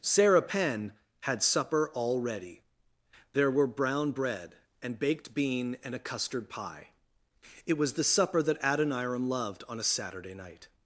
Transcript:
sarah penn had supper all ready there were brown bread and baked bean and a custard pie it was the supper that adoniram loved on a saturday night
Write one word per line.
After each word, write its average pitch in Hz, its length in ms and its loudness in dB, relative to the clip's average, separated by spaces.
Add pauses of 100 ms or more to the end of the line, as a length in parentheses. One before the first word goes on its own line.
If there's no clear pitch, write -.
sarah 196 400 6
penn 120 520 -2 (280)
had 127 220 0
supper 151 500 2
all 123 260 0
ready 104 440 -6 (720)
there 139 180 4
were 139 160 4
brown 139 440 0
bread 120 440 -4 (260)
and 123 160 -6
baked 143 380 -2
bean 127 480 -2
and 123 100 -8
a 127 60 -8
custard 120 500 -6
pie 82 400 -10 (800)
it 165 100 2
was 143 160 0
the 160 100 -2
supper 180 380 2
that 151 220 0
adoniram 127 640 0
loved 117 400 -4
on 113 100 -8
a 110 40 -4
saturday 92 500 -4
night 92 340 -16 (180)